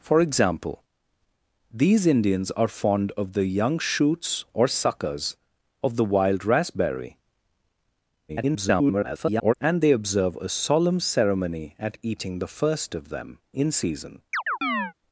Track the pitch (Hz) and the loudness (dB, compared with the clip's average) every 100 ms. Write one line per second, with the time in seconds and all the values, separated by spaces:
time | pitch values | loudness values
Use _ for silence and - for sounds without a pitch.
0 | - 160 170 131 98 80 78 - _ _ | 2 2 2 2 2 2 -6 -10 _ _
1 | _ _ _ _ _ _ _ 113 156 220 | _ _ _ _ _ _ _ 0 4 4
2 | 175 131 101 95 95 - 113 - 107 101 | 4 4 4 0 -2 -2 -2 0 0 2
3 | 101 - 95 101 95 98 113 165 - - | 0 -4 -4 -2 0 0 0 -2 -4 0
4 | 147 165 - - - - 127 - 131 - | 0 0 -6 -8 -8 0 0 2 -2 -2
5 | 78 71 - - _ _ _ _ 135 117 | -6 -6 -8 -10 _ _ _ _ -4 0
6 | 107 98 95 95 98 131 175 98 85 65 | 2 4 4 2 2 0 0 -2 -2 -2
7 | 62 - _ _ _ _ _ _ _ _ | -10 -16 _ _ _ _ _ _ _ _
8 | _ _ - 76 139 151 - 95 139 98 | _ _ -10 -4 -2 -2 2 2 4 2
9 | 101 - - 107 98 123 147 175 156 127 | -2 -2 0 2 2 2 0 2 4 2
10 | 101 98 92 87 92 - - 151 175 180 | 2 0 0 -2 -8 -6 0 2 2 0
11 | - - 104 95 90 82 78 - 107 - | -2 0 2 2 -2 -4 -10 -8 -8 -6
12 | 113 107 98 90 90 - 151 156 - 85 | -6 -6 -6 -6 -8 -2 -2 -2 -6 -8
13 | 71 73 62 64 _ 127 151 147 90 71 | -8 -10 -10 -18 _ -2 -2 0 -2 -4
14 | 71 - _ - - - - 1047 906 - | -10 -18 _ -8 -6 -6 -4 -4 -6 -10
15 | _ | _